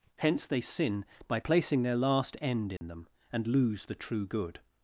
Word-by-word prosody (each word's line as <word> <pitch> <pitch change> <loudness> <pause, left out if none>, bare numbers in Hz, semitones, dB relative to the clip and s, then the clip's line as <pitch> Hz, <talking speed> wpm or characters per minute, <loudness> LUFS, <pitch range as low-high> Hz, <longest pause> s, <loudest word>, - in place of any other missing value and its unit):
Hence 155 +1 +2
they 130 -4 +1
sin 100 -3 0 0.2
by 115 - +1
placing 155 0 +3
their 120 0 +1
last 135 0 +2
end 120 -9 -1
in 85 -3 -8
them, 85 0 -13 0.2
and 115 -1 -1
lose 115 -5 +2
the - - -6
true 105 -4 -3
good. 95 -4 -5
115 Hz, 185 wpm, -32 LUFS, 100-135 Hz, 0.2 s, placing